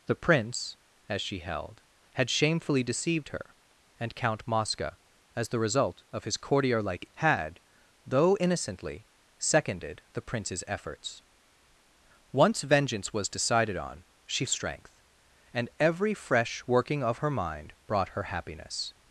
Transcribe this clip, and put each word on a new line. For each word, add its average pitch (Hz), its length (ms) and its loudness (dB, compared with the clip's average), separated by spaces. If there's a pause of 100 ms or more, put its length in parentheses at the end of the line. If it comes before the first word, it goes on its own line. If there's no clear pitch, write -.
The 120 80 2
prince, 123 600 0 (300)
as 101 140 -4
she 98 180 -6
held, 82 420 -8 (320)
had 131 160 0
shamefully 151 540 2
deceived 147 460 -2
her, - 240 -10 (460)
and 113 160 -6
Count 110 320 -2
Mosca, 110 500 -2 (380)
as 117 140 -4
the 120 100 -2
result 110 520 0
of 113 120 -8
his 110 140 -4
courtier 131 440 2
like 92 320 -4
had, 95 460 0 (460)
though 151 340 6
innocently, 110 680 -2 (320)
seconded 90 640 0 (100)
the 117 100 -6
prince's 101 460 -6
efforts. - 540 -10 (1080)
Once 170 300 4
vengeance 135 500 2
was 101 160 -2
decided 110 480 2
on, 71 280 -8 (220)
she - 220 -2
strength, - 540 -6 (520)
and 120 160 -2 (100)
every 175 340 4
fresh - 540 0
working 127 360 2
of 117 160 0
her 151 120 0
mind 82 420 -4 (140)
brought 98 220 2
her 101 140 -4
happiness. - 680 -8 (180)